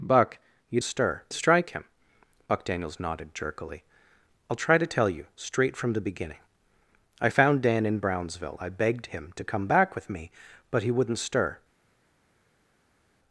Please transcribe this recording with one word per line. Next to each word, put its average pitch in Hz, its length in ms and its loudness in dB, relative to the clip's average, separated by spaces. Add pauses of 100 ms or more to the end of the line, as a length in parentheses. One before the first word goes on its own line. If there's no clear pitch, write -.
"Buck, 120 380 4 (300)
you 120 140 0
stir - 500 -2
strike 170 380 2
him?" - 140 -12 (640)
Buck - 180 0
Daniels 87 340 -4
nodded 82 340 -6
jerkily. 78 520 -10 (640)
"I'll - 80 -2
try 165 200 4
to 165 100 2
tell 113 220 2
you 78 260 -6
straight - 420 0
from 120 160 -2
the 107 80 0
beginning. 90 380 -6 (840)
I 120 80 4
found 139 340 4
Dan 113 240 2
in 107 140 0
Brownsville. 87 600 -4
I 90 100 -6
begged 110 380 -2
him 78 280 -12
to - 80 -10
come 98 240 -4
back 180 280 4
with - 140 -10
me, 82 220 -8 (400)
but 113 120 2
he 117 80 0
wouldn't 120 280 0
stir. 98 400 -2 (1700)